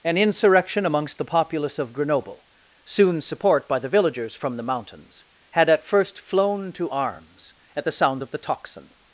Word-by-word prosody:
An 170 +1 0
insurrection 200 -1 +4
amongst 150 -3 -1
the - - -3
populace 160 -3 -1
of 120 -5 -5
Grenoble, 150 - -3 0.4
soon 180 -6 +3
support 145 +1 +1
by 135 - +1
the 135 +1 -7
villagers 135 - +1
from 135 -4 -6
the 120 - -8
mountains, 120 -5 -7 0.3
had 165 -1 +4
at 155 -1 +4
first 200 +2 +2
flown 195 0 -1
to 175 0 -5
arms 90 -10 -6 0.2
at - - -5
the - - 0
sounds 135 0 +2
of 135 - -10
the - - -5
tocsin. - - -7
160 Hz, 175 wpm, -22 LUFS, 135-190 Hz, 0.4 s, insurrection